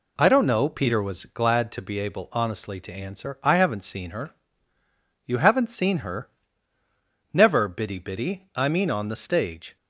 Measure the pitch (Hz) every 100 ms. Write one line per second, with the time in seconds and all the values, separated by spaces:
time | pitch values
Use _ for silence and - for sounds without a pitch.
0 | _ - 160 277 175 110 147 - 131 117
1 | 98 92 - - 117 120 113 - 95 101
2 | 101 98 87 120 117 104 - 95 - 95
3 | 98 98 139 135 139 175 185 104 - 98
4 | 90 104 147 _ _ _ _ _ _ _
5 | _ _ - 123 165 175 117 - 185 175
6 | 92 95 - _ _ _ _ _ _ _
7 | _ _ _ 156 214 143 104 90 107 95
8 | 98 95 139 196 _ - 135 170 190 104
9 | 104 113 - 175 95 82 - _